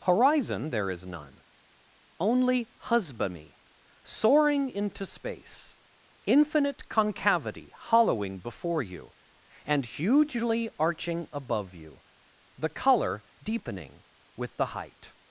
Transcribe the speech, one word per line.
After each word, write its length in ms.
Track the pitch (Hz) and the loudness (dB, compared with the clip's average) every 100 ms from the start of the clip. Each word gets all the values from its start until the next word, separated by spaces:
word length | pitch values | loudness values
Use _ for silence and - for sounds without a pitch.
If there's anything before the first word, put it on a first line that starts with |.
Horizon 640 | - 180 262 311 151 101 147 | 4 4 6 4 0 -2 -2
there 180 | 117 98 | -2 -2
is 160 | 90 | -4
none: 380 | 92 87 69 67 _ _ _ _ _ _ _ _ | -6 -10 -12 -20 _ _ _ _ _ _ _ _
only 520 | 190 254 254 254 226 _ - | 2 4 4 2 -2 _ 0
husbami 680 | 233 165 117 98 85 78 - _ _ _ - | 0 0 -2 -2 -2 -12 -20 _ _ _ -20
soaring 640 | - - 220 294 294 285 269 | -14 0 4 6 4 2 0
into 380 | 190 202 - | -2 -4 -4
space, 720 | - - 117 80 - - - - _ _ _ _ | -10 -8 -8 -8 -12 -14 -14 -20 _ _ _ _
infinite 640 | - 277 302 302 285 277 - | 4 4 4 2 0 -4 -2
concavity 840 | - 214 - 208 175 117 85 76 | 0 0 2 2 2 -2 -8 -16
hollowing 680 | - - 226 220 113 98 95 | -18 4 4 6 2 0 -4
before 420 | 113 - 170 165 | -8 -6 -4 -2
you, 320 | 101 87 62 - _ _ _ - | -4 -8 -12 -20 _ _ _ -16
and 220 | - 147 | -2 0
hugely 880 | 123 - 175 285 294 240 226 233 226 - | 0 -4 2 2 2 -2 0 -2 -2 0
arching 500 | 160 160 - 165 165 | -2 0 -4 -4 -4
above 440 | 143 123 110 95 | -10 -2 -2 -2
you, 260 | 87 78 67 _ _ _ _ _ - | -10 -14 -16 _ _ _ _ _ -6
the 120 | 156 | -6
color 540 | - 269 240 104 104 - - | 0 2 2 2 -2 -8 -12
deepening 580 | - 226 - 98 69 78 - _ _ | -6 -6 -4 -8 -10 -18 -20 _ _
with 220 | - 123 - | -8 -8 -2
the 120 | 131 | -2
height. 400 | 101 80 _ - - _ | -2 -10 _ -20 -20 _